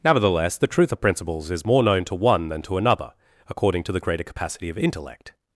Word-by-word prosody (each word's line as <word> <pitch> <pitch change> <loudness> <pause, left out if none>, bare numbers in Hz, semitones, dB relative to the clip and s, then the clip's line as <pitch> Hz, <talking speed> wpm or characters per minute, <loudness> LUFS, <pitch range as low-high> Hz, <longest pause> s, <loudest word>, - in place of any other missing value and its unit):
Nevertheless 90 - +3
the - - +2
truth 175 -1 +3
of - - -5
principles 85 -5 -2
is 90 -3 -5
more 125 +3 +5
known 95 -4 +3
to 95 - -6
one 95 -5 +2
than 80 0 -7
to 95 +3 -4
another, - - +1 0.4
according 95 -4 0
to 95 - -6
the 95 - -2
greater 85 -1 -3
capacity 85 - -8
of 80 - -10
intellect. - - -5
90 Hz, 215 wpm, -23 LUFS, 85-105 Hz, 0.4 s, more